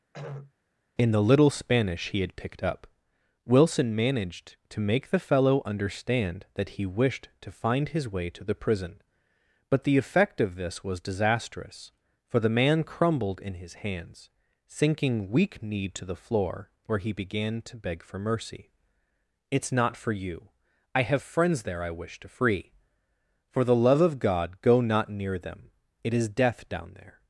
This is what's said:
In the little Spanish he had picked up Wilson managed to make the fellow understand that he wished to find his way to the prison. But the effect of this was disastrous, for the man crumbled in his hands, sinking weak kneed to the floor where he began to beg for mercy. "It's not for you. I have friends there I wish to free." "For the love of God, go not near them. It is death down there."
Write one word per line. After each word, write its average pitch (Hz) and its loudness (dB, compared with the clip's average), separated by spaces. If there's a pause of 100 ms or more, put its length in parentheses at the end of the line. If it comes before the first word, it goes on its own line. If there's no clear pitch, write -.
(960)
In 117 4
the 107 4
little 139 8
Spanish 104 -2
he 98 0
had 90 -4
picked - -10
up - -4 (580)
Wilson 127 4
managed 110 -2 (140)
to - -6
make 107 0
the 190 2
fellow 135 4
understand 101 -4
that 98 -4
he 98 -6
wished 117 -2 (140)
to 101 -14
find 127 -2
his 147 -4
way 90 -4
to - -18
the 101 -2
prison. 95 -4 (680)
But 135 2
the 139 2
effect 175 0
of 95 0
this 90 -8
was 92 -6
disastrous, 104 -4 (340)
for 120 -2
the 110 2
man 139 2
crumbled 127 -2
in 98 -10
his 90 -14
hands, - -10 (360)
sinking 127 -2
weak 165 0
kneed 101 -6
to 95 -12
the 92 -6
floor 101 -4 (160)
where 110 -2
he 104 -4
began 107 -4
to - -16
beg 87 -6
for - -12
mercy. 107 -4 (800)
"It's - 0
not 120 2
for - -4
you. 92 -8 (460)
I 131 2
have 127 0
friends 165 0
there 87 -6
I 87 -6
wish 85 -10
to - -16
free." 110 0 (760)
"For 131 0
the 120 4
love 123 6
of 165 2
God, 90 -2
go 123 6
not 110 0
near 98 -4
them. - -14 (300)
It 117 -2
is 117 0
death 123 2
down 90 -10
there." 95 -20 (100)